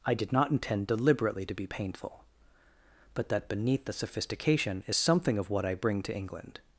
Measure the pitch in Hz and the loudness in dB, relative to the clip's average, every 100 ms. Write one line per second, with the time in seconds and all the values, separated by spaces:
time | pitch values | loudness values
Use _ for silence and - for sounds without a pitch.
0 | - 117 104 127 143 143 - 104 101 110 | -2 -2 2 2 2 0 0 -2 0 2
1 | 135 135 110 98 95 101 95 - 98 - | 4 4 2 -2 -6 -6 -6 -4 -6 -6
2 | - - - _ - _ - _ _ - | -10 -12 -20 _ -20 _ -20 _ _ -20
3 | - - - 104 - 101 117 131 - - | -8 -6 -2 -2 -2 -2 2 0 -2 -6
4 | - - - 107 - 151 - 95 - 104 | -6 -4 -6 -2 2 2 0 -4 -2 0
5 | - 175 170 104 95 101 95 92 113 101 | 4 4 4 0 0 0 0 0 0 0
6 | 95 101 98 85 - - _ | -2 -6 -6 -10 -12 -18 _